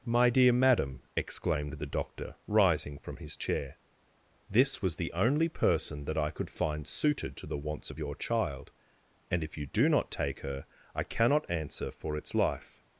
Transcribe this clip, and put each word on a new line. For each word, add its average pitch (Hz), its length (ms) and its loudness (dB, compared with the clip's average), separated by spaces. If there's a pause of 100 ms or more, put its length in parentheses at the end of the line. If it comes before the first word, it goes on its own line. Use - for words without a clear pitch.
"My 120 260 4
dear 123 240 6
madam," 113 480 2 (120)
exclaimed 73 600 0
the 73 120 -4
doctor, 71 500 -4 (120)
rising 85 500 2
from 71 200 -8
his 76 180 -8
chair, 73 420 -4 (680)
"this 113 340 2
was 90 140 0
the - 160 -4
only 143 380 2
person 78 560 0
that 78 100 -2
I 76 140 2
could - 200 -4
find 76 380 -2
suited - 480 0
to - 100 -10
the 76 120 -4
wants 73 340 -4
of 71 100 -8
your 71 180 -4
child, 76 560 -4 (580)
and 87 120 0
if 78 140 -6
you 73 100 -4
do 104 220 2
not 151 240 2
take 71 300 -4
her, 69 240 -6 (280)
I 78 100 -2
cannot 131 460 0
answer 73 420 -2
for 76 260 -4
its - 160 -8
life. 82 500 0 (160)